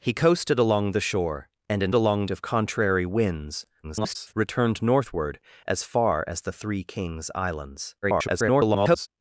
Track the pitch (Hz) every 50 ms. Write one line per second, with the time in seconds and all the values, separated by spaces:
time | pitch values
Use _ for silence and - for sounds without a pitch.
0 | - 127 113 - 160 165 175 170 - - 135 120 117 110 107 104 101 101 92 107
1 | - - - 98 87 82 76 69 - _ _ _ _ - 107 101 98 92 107 120
2 | 110 107 104 104 101 95 95 - - - 123 113 107 107 - 117 107 98 95 92
3 | 90 90 95 113 113 98 85 78 73 76 76 - - _ _ _ - 78 78 107
4 | 107 - - - - - _ 107 107 - - - 120 117 107 - 113 117 127 139
5 | 123 - - 85 76 73 69 - _ - - - _ - 98 - - - - 120
6 | 117 107 82 76 - - 85 - - 98 - - - 107 104 98 87 - - 107
7 | 95 85 82 80 78 - - 87 95 92 82 76 71 69 69 - - - - _
8 | - 101 95 85 - - 92 - 117 110 127 143 117 110 107 98 101 160 170 -
9 | - - _ _